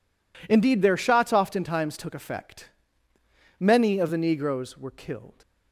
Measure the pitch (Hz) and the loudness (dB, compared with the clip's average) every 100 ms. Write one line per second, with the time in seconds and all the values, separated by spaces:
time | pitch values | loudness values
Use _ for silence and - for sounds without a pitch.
0 | _ _ _ - - 220 247 240 196 175 | _ _ _ -20 2 4 4 4 2 2
1 | - 233 233 214 190 196 156 165 156 - | 2 2 2 0 0 -4 -4 -4 -4 -8
2 | 165 147 - 120 - - - _ _ _ | -14 -14 -12 -12 -12 -20 -20 _ _ _
3 | _ _ _ _ _ _ 190 240 220 196 | _ _ _ _ _ _ 2 4 4 0
4 | 170 165 165 156 147 131 127 - 131 - | -2 -2 -2 -2 -2 -4 -8 -12 -16 -14
5 | - 117 113 _ _ _ _ | -12 -12 -12 _ _ _ _